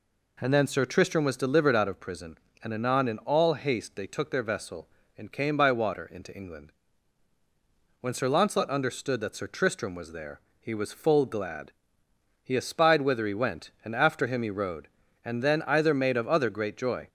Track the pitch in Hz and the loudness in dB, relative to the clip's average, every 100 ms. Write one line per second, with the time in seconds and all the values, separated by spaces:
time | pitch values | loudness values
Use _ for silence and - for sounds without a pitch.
0 | _ _ _ - 127 143 139 - 123 - | _ _ _ -6 2 4 4 2 2 4
1 | 175 165 143 123 131 156 147 113 98 92 | 4 2 0 0 2 4 6 4 2 -4
2 | - 90 85 80 _ _ 117 110 123 131 | -10 -10 -12 -16 _ _ -8 -4 0 2
3 | 127 107 123 151 165 135 139 113 - - | 2 -4 0 2 2 2 -2 -2 -4 -12
4 | 98 - 147 135 113 98 - 85 - _ | -8 -6 -4 -4 -2 -6 -6 -12 -14 _
5 | _ - 107 - 143 147 139 120 107 85 | _ -16 -12 -4 -2 4 4 4 0 -2
6 | 82 87 - - 95 78 73 _ _ _ | -10 -14 -14 -14 -12 -14 -16 _ _ _
7 | _ _ _ _ _ _ _ _ _ _ | _ _ _ _ _ _ _ _ _ _
8 | 127 120 131 151 208 202 - 139 127 - | -8 -2 2 2 2 0 0 0 -2 -4
9 | - 123 104 - 101 - 185 - 107 87 | -4 -2 -4 -6 -12 0 0 0 -8 -8
10 | 82 82 76 - _ _ - 110 104 - | -10 -12 -12 -14 _ _ -8 -6 -6 0
11 | 160 151 123 107 90 78 69 _ _ _ | 4 4 2 -4 -6 -10 -14 _ _ _
12 | _ _ _ _ - 127 - - 160 160 | _ _ _ _ -4 -4 -2 4 6 6
13 | 139 120 104 101 123 85 - _ 110 117 | 4 0 -2 0 -2 -2 -12 _ -8 2
14 | 156 - 127 123 113 98 98 80 78 _ | 2 2 -2 -2 -2 -2 -4 -6 -14 _
15 | _ _ 120 120 135 156 127 151 156 139 | _ _ -6 -2 2 0 2 2 4 2
16 | 131 123 113 160 117 101 107 - 127 90 | 2 0 2 0 0 -2 -4 -2 -4 -4
17 | 73 | -6